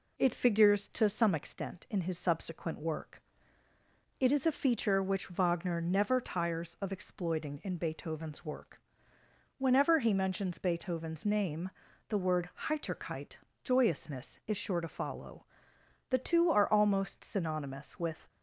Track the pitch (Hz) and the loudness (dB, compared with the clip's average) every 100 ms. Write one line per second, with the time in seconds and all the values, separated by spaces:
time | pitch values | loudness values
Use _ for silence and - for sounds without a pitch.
0 | _ _ 269 - 254 208 208 202 - - | _ _ 0 4 2 6 6 6 -2 0
1 | 208 - 214 175 - - 131 175 - 196 | 0 4 2 2 -4 -8 -8 -8 -4 -2
2 | 170 175 - 165 - - 170 - 160 143 | -2 -2 0 0 -2 -6 -6 -4 -4 -4
3 | - - _ _ _ _ _ _ _ _ | -8 -20 _ _ _ _ _ _ _ _
4 | _ _ 262 277 330 - 262 233 - 196 | _ _ 2 4 0 0 0 0 0 0
5 | 190 190 - 180 175 175 180 170 165 190 | 0 -2 -2 0 2 2 0 -2 2 2
6 | 208 254 247 180 170 165 170 - 190 - | 2 0 0 -2 -2 -2 -6 -6 -6 -6
7 | - - 175 160 151 143 190 175 160 160 | -8 -4 -2 0 -2 -6 -4 -2 -2 -4
8 | 165 156 160 147 160 139 - - _ _ | -6 -6 -6 -8 -8 -10 -12 -20 _ _
9 | _ _ _ _ _ _ 262 254 285 320 | _ _ _ _ _ _ 2 4 4 4
10 | 226 196 190 185 190 - 185 170 - 170 | 4 2 0 0 -4 -2 -2 -2 -2 -4
11 | 160 160 202 208 190 151 185 _ - - | -4 -4 0 0 0 -4 -6 _ -20 -20
12 | _ 208 180 180 175 - - 302 - - | _ 0 2 2 0 -8 -4 -2 -2 -6
13 | - 139 - - _ _ - 254 240 147 | -6 -8 -8 -14 _ _ 0 4 4 0
14 | - 135 - - - 208 - 175 160 - | -6 -8 -8 -12 -6 -4 -2 -2 -4 -6
15 | 147 127 135 - _ _ _ _ _ _ | -6 -6 -10 -14 _ _ _ _ _ _
16 | _ 254 - 339 339 208 - 214 208 196 | _ -2 2 2 4 4 4 4 4 2
17 | 190 - - 202 165 156 139 135 - - | -2 -8 -4 -2 -2 -4 -4 -8 -12 -4
18 | 170 151 - _ | -4 -4 -18 _